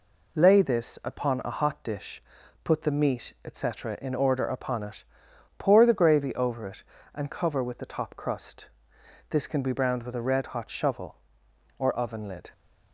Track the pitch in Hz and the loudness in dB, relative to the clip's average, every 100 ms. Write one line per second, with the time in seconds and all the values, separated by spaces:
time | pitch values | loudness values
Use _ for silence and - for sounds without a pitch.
0 | _ _ _ 151 175 202 156 117 - - | _ _ _ 4 8 8 6 0 -2 -6
1 | 127 - 143 127 - 113 151 - - 101 | -8 -2 -2 0 -4 -2 -2 -2 -8 -8
2 | - - _ - - _ - 160 151 143 | -8 -16 _ -20 -20 _ -2 0 2 2
3 | 147 123 - - - - 127 - 117 107 | 2 0 -6 -12 -8 -4 -4 -4 -6 -6
4 | 131 127 135 127 120 - - 117 104 - | -6 0 2 2 -2 -4 -4 -4 -6 -12
5 | - _ - - _ _ - 208 233 220 | -20 _ -20 -20 _ _ 6 8 8 6
6 | 165 151 139 - 127 117 101 - - - | 4 4 2 -2 -2 -2 -10 -12 -20 -20
7 | - - 143 - 170 143 123 120 - - | -16 -8 -8 -2 -2 0 -4 -6 -8 -6
8 | 113 - - 104 - - - _ _ _ | -8 -6 -6 -6 -8 -16 -20 _ _ _
9 | - - _ 151 - 147 131 123 131 123 | -20 -20 _ -2 0 -2 -2 0 0 -2
10 | 120 120 120 131 131 123 - - 147 120 | -4 -4 0 0 -2 -8 -6 -2 -2 -2
11 | 92 - _ _ _ _ _ _ 131 - | -10 -14 _ _ _ _ _ _ -2 0
12 | 117 113 104 87 - _ _ _ _ | -4 -6 -8 -10 -14 _ _ _ _